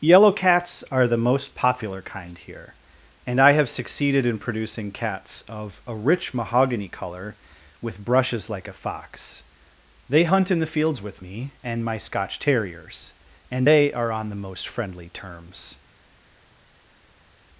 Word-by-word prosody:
Yellow 185 +6 +10
Cats 180 -3 +2
are 130 -1 +4
the 120 -1 +1
most 135 +2 +1
popular 110 -6 -1
kind 90 -2 -11
here, 80 -3 -16 0.5
and 125 +1 0
I 140 +2 +10
have 145 -3 +3
succeeded 140 +1 +1
in 115 -3 0
producing 110 -1 -5
Cats 100 - -5
of 105 -2 -11
a 120 - -8
rich 150 - +1
mahogany 120 -2 +1
colour 90 +4 -10 0.5
with 100 - -7
brushes 120 -2 +1
like 100 -4 -7
a - - -11
fox. - - -7 0.7
They 150 +5 +6
hunt 190 +2 +3
in 165 - +1
the 160 0 -3
fields 155 -6 0
with 100 -3 -11
me, 115 +10 -10
and 115 -1 -3
my 115 -1 -2
Scotch 100 -1 -3
terriers 110 - -2 0.4
and 130 +1 0
they 145 0 +7
are 120 -1 -1
on 110 -1 -4
the 100 - -8
most 95 -2 -7
friendly 90 -7 -7
terms." 85 -1 -11
120 Hz, 150 wpm, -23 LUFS, 100-140 Hz, 0.7 s, Yellow